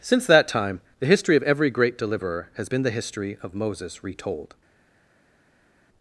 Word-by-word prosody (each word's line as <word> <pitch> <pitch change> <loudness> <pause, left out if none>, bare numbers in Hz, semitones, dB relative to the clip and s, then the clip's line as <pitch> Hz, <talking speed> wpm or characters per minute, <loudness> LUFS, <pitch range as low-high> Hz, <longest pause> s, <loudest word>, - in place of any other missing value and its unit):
Since 250 0 +2
that 155 -6 +8
time 100 -3 -3 0.2
the - - -3
history 200 -3 +5
of 140 - +4
every 145 0 +2
great 120 0 +1
deliverer 95 -7 -5
has - - -7
been 130 0 -2
the 130 - 0
history 105 -3 -7
of 95 - -12
Moses 105 -1 -7
retold. - - -9
115 Hz, 160 wpm, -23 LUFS, 100-145 Hz, 0.2 s, that